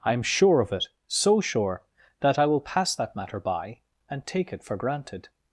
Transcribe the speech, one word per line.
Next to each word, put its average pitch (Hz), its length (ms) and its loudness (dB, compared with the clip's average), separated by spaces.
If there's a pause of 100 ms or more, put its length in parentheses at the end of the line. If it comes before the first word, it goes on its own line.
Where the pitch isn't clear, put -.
I 117 100 2
am 120 100 0
sure 180 380 4
of 104 100 -2
it. 95 160 -4 (200)
So 208 340 2
sure, 101 420 -2 (380)
that 139 180 2
I 147 60 4
will 147 160 2
pass - 340 -2
that - 220 -4
matter 98 260 -8
by, 92 380 -6 (300)
and 139 160 -8
take - 280 -4
it - 100 -12
for 107 140 -6
granted. 127 520 -6 (240)